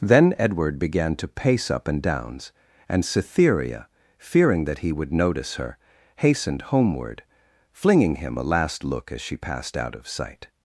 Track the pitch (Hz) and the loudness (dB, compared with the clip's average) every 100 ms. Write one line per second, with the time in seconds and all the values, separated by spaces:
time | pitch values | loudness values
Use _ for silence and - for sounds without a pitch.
0 | 104 127 175 - 113 87 78 71 85 87 | 6 6 6 4 0 2 -2 0 -2 0
1 | 80 78 78 - 131 127 - 62 - 76 | 0 -2 -6 -2 0 0 0 -4 -2 -2
2 | 92 69 58 65 - _ _ _ - 92 | -2 -4 -6 -14 -16 _ _ _ -2 -2
3 | - 107 - - 170 90 62 57 - _ | 0 -2 0 2 4 4 -2 -8 -14 _
4 | _ _ - 170 165 87 73 76 85 76 | _ _ 0 4 4 2 0 -4 -4 -4
5 | 73 82 90 78 65 - 62 - _ _ | -2 0 0 0 -6 -8 -8 -10 _ _
6 | _ - 147 143 - 69 - 135 113 67 | _ 0 0 2 -2 -6 0 2 2 0
7 | 57 55 _ _ _ _ _ - 190 190 | -8 -14 _ _ _ _ _ -2 4 4
8 | 92 71 76 62 67 85 80 - 69 64 | 4 0 -6 -6 0 0 0 -4 -6 -6
9 | - 65 - - - 65 - 71 60 55 | -8 -12 -10 -10 -8 -8 -8 -8 -8 -10
10 | - - 60 - - _ _ | -14 -10 -10 -12 -20 _ _